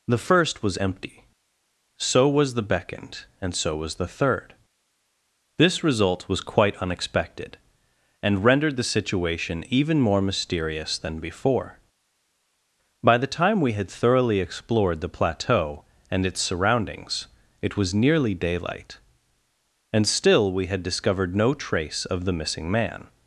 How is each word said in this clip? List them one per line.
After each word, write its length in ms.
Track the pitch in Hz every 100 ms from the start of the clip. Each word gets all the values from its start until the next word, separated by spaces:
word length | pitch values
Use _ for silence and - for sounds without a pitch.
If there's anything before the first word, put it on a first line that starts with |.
| -
The 100 | 120
first 460 | - 180 156 -
was 160 | 107 90
empty, 500 | 95 92 - - _ _ _ _ _ _ _ _
so 320 | - 127 143
was 240 | 143 139
the 100 | 120
beckoned, 640 | 104 90 - - - - - _
and 120 | 92
so 220 | - 85
was 200 | 78 78
the 120 | - 90
third. 480 | - 139 98 - - _ _ _ _ _ _ _ _ _ -
This 260 | 170 -
result 460 | 165 113 95 90 -
was 100 | 95
quite 380 | - - 104 -
unexpected, 800 | 92 90 - 92 85 - - - _ _ _ _ _ _
and 220 | 101 98
rendered 320 | 110 135 156 127
the 60 |
situation 840 | 117 107 101 95 85 85 - 82 -
even 300 | 127 147 160
more 220 | 113 101
mysterious 760 | 98 - - 85 80 78 76 -
than 220 | 82 80
before. 600 | 80 - 135 117 87 - _ _ _ _ _ _ _ _ _ _ _ _
By 140 | 117 120
the 100 | 131
time 320 | - 180 220
we 140 | 135
had 180 | 104 92
thoroughly 480 | - 120 127 123 101
explored 600 | 87 - - 113 95 82
the 80 | 85
plateau 760 | - 90 80 - 117 76 71 _ _ _
and 160 | 95 92
its 140 | -
surroundings 840 | - 87 98 120 85 - - - - _ _ _
it 160 | 101 104
was 160 | 95
nearly 440 | 101 127 160 120 92
daylight, 600 | 87 87 90 - - - _ _ _ _ _ _ _ _ _
and 160 | 110 104
still 440 | - 190 165 101
we 160 | 92 92
had 160 | 98
discovered 500 | 90 - 110 95 92
no 220 | 95 113 147
trace 500 | - 90 76 - -
of 180 | 92
the 80 | 92
missing 380 | 85 80 - 80
man. 380 | 110 104 - - _